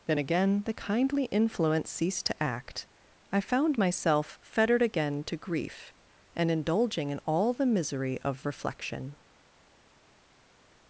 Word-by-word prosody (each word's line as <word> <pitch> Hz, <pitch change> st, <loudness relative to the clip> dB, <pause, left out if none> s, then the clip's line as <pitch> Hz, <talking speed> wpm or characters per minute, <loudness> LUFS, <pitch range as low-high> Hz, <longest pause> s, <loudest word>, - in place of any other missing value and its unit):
Then 155 Hz, -2 st, +1 dB
again 190 Hz, +8 st, +2 dB
the 225 Hz, -, -3 dB
kindly 265 Hz, +7 st, 0 dB
influence 170 Hz, -9 st, +1 dB
ceased 180 Hz, +3 st, -2 dB
to 155 Hz, -, -3 dB
act, 125 Hz, -5 st, -4 dB, 0.5 s
I 200 Hz, -, +3 dB
found 260 Hz, +5 st, +1 dB
myself 170 Hz, -5 st, +2 dB
fettered 235 Hz, +2 st, +3 dB
again 150 Hz, -9 st, 0 dB
to 165 Hz, -, -4 dB
grief 165 Hz, 0 st, -6 dB, 0.4 s
and 170 Hz, -1 st, +1 dB
indulging 165 Hz, 0 st, +1 dB
in 140 Hz, 0 st, -4 dB
all 195 Hz, +11 st, +1 dB
the 275 Hz, +1 st, +1 dB
misery 140 Hz, -, 0 dB
of 135 Hz, -1 st, -4 dB
reflection. 145 Hz, 0 st, -6 dB
170 Hz, 125 wpm, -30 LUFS, 150-220 Hz, 0.5 s, I